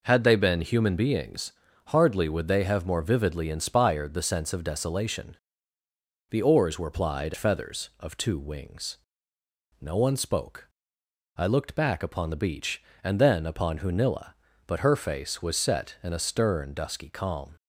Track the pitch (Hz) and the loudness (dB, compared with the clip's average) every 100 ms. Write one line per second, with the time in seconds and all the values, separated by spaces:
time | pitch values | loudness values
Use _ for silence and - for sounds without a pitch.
0 | - 123 117 110 95 85 82 117 107 90 | 4 4 6 6 4 2 0 2 2 2
1 | 123 110 57 - - _ _ _ - 156 | 0 0 -4 -10 -12 _ _ _ 0 4
2 | 165 98 80 80 80 98 95 101 87 85 | 4 4 0 0 2 2 4 0 0 -2
3 | 80 123 92 82 80 78 - 120 120 76 | 2 2 2 0 -4 -4 0 4 4 2
4 | 73 78 - 87 78 90 80 76 87 87 | -4 -4 -2 -2 -2 -4 -4 -4 -4 -2
5 | 113 - - - _ _ _ _ _ _ | -2 -6 -10 -18 _ _ _ _ _ _
6 | _ _ _ 113 113 156 87 76 82 95 | _ _ _ 0 6 6 4 -2 -6 -2
7 | 85 69 80 - 107 95 - - - _ | -2 -2 -4 0 0 0 -4 -10 -12 _
8 | 82 - 120 80 71 73 69 - - - | -12 -4 -4 -2 -6 -10 -12 -10 -10 -12
9 | _ _ _ _ _ _ _ _ 71 92 | _ _ _ _ _ _ _ _ -4 0
10 | 127 135 - 80 - - - _ _ _ | 2 0 0 -2 -2 -16 -20 _ _ _
11 | _ _ _ - 90 131 - - 151 90 | _ _ _ -2 0 0 0 -2 -2 -2
12 | 82 - 80 78 98 69 - - _ - | -4 -4 -4 -2 -2 -2 -6 -8 _ -8
13 | 95 101 139 90 80 - 85 80 92 87 | -2 4 4 4 -2 -2 -2 0 -2 2
14 | 135 - - _ _ _ - - 139 143 | 0 -2 -10 _ _ _ -6 0 2 2
15 | - 71 71 - 85 - - 82 - - | 0 -6 -6 -6 -4 -2 0 0 -4 -10
16 | 90 85 - - 110 85 71 71 76 - | -6 -4 -2 0 2 2 -4 -6 -6 -8
17 | 71 - 95 78 69 82 | -12 -6 -4 -4 -8 -16